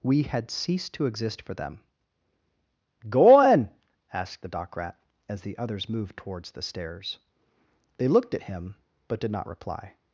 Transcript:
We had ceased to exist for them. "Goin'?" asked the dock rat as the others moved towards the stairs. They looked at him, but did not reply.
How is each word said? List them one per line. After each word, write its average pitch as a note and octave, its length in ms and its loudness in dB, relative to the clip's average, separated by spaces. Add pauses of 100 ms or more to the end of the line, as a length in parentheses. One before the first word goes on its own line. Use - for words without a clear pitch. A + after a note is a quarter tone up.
We C#3 200 2
had A#2+ 280 -4
ceased - 440 -6
to D3+ 100 -2
exist A2 360 -4
for - 120 -12
them. D#2+ 280 -10 (1300)
"Goin'?" G#3 600 8 (420)
asked F#2 300 -8
the - 60 -12
dock F2 280 -8
rat F2 220 -8 (320)
as G2+ 140 -8
the G2+ 140 -10
others A2+ 320 -8
moved A2 280 -6
towards F#2 340 -12
the C2+ 100 -14
stairs. F2+ 580 -10 (760)
They B2+ 100 2
looked A3+ 260 2
at - 100 -6
him, F#2 320 -10 (320)
but A2+ 120 -4
did A2 120 -4
not G2+ 180 -6
reply. - 460 -12 (200)